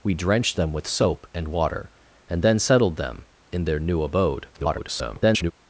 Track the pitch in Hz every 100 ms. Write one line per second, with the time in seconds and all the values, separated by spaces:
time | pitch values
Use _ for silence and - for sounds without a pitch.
0 | 101 82 90 110 120 - 82 76 - -
1 | 101 71 - 85 78 85 78 - - _
2 | _ _ - 87 110 110 - 127 104 76
3 | 67 50 - _ _ 90 82 76 80 85
4 | 76 92 90 65 - - 80 - - -
5 | 58 - 110 110 85 _